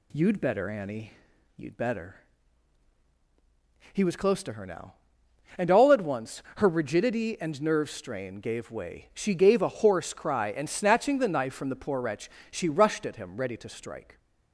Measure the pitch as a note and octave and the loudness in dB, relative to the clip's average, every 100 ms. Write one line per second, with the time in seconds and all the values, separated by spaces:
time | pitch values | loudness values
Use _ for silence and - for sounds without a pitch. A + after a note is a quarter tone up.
0 | _ C#3+ F3+ G3+ C#3 G2+ F#2 G#2+ G2 A2 | _ 0 0 2 -2 -2 -4 -6 -8 -10
1 | G#2+ - _ _ _ - A2 - A#2+ G#2 | -12 -20 _ _ _ -16 -16 -6 -4 -4
2 | F2 - _ _ _ _ _ _ _ _ | -10 -20 _ _ _ _ _ _ _ _
3 | _ _ _ _ _ _ _ _ - - | _ _ _ _ _ _ _ _ -6 0
4 | F#3 - G3 F#3+ - A2 F#2 E2 F#2+ _ | 0 2 0 0 -4 -10 -12 -12 -14 _
5 | _ _ _ _ _ - F3 F#3+ C#4 C4+ | _ _ _ _ _ -4 4 6 8 6
6 | E3 B2 A2 - - - G#3 E3 C#3+ E3+ | 4 -6 -8 -16 -16 2 2 2 2 2
7 | A#3+ A3+ A3+ A3 D#3+ C#3 D#3 D#3 D3 - | 2 0 -4 -4 -6 -4 0 0 0 -8
8 | - G2+ F#2+ G2 A#2 A#2 A2 A2+ F2 E2 | -10 -10 -8 -8 -4 -6 -6 -8 -8 -12
9 | - - G#3+ E3+ F#3+ A3+ D#3+ - G#3+ F3+ | -16 -6 -4 6 6 8 2 4 4 4
10 | - - E3 C3 G#2 G#2 D#3 - G3+ A#3 | -2 -6 -2 -2 -2 -4 -8 0 4 4
11 | - C#4 A#3+ D#3 C3 - C#3 B2+ - C3+ | 2 -2 0 0 -2 -4 -6 -6 -4 -4
12 | A#2+ G#2+ - - - - F3 D3 G#3 - | -4 -6 -12 -20 -14 -4 -2 4 4 2
13 | A#2+ G2+ F#2 G2+ B2+ - A2 - - C2+ | -10 -10 -12 -6 -6 -8 -14 -16 -14 -14
14 | - - _ _ _ | -16 -20 _ _ _